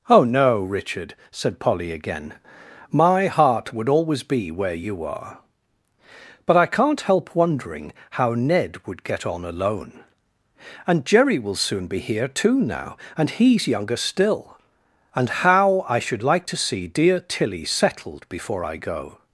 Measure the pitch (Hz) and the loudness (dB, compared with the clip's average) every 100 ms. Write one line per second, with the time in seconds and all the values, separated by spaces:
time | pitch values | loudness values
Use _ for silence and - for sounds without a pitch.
0 | - 233 123 131 135 110 92 98 - - | 6 6 6 4 4 2 -2 -4 -6 -10
1 | 85 - _ - 127 92 127 92 85 80 | -10 -16 _ -6 -6 -2 -2 0 -4 -8
2 | 101 78 76 - _ - - - - 143 | -8 -8 -10 -16 _ -20 -20 -20 -4 2
3 | 175 185 190 - 147 113 - 113 113 147 | 4 4 0 4 4 4 -4 -4 0 0
4 | 165 139 - 131 87 85 95 85 101 92 | 0 -4 -2 -2 -2 -4 -4 -4 -6 -6
5 | 76 71 - - _ _ _ _ _ _ | -6 -8 -12 -18 _ _ _ _ _ _
6 | _ - - - - 175 165 - 277 - | _ -20 -20 -10 4 4 4 2 0 0
7 | - 185 - 170 170 143 87 76 76 - | 2 0 2 0 2 0 -4 -10 -12 -16
8 | - - 123 117 131 175 92 - - - | -12 -2 0 0 2 0 0 -8 -12 -10
9 | - 101 107 87 87 85 98 104 - - | -6 -4 -4 -6 -8 -2 -2 -2 -8 -16
10 | - _ _ _ _ _ - - - 175 | -20 _ _ _ _ _ -20 -10 0 0
11 | 131 214 277 165 101 92 - 101 90 95 | 4 4 4 0 -4 -4 -4 -4 -4 -6
12 | 73 107 131 - 214 269 156 67 71 - | -4 -4 -4 0 2 2 0 -4 -8 -14
13 | - - 156 - 247 233 - 104 104 120 | -12 -2 -2 2 4 4 0 -4 -2 -4
14 | - - 208 165 - - _ _ _ _ | -4 0 0 0 -6 -20 _ _ _ _
15 | _ 135 123 - 180 185 196 190 - 120 | _ -2 -2 2 4 6 4 2 0 -2
16 | - 117 127 175 - 165 - 104 90 151 | -2 -2 0 0 0 -6 -4 -4 -4 2
17 | 170 180 - - 127 90 78 - 202 - | 4 2 -4 -2 -2 -2 -6 0 0 0
18 | - 73 - 90 - 98 82 80 95 78 | -14 -16 -12 -10 -6 -6 -4 -6 -6 -6
19 | 71 - _ | -8 -16 _